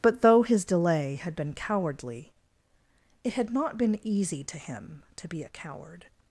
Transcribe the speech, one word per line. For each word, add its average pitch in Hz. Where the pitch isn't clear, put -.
But 233
though 226
his 233
delay 165
had 160
been 147
cowardly, 143
it 240
had 240
not 269
been 220
easy 202
to -
him 139
to -
be 160
a -
coward. 160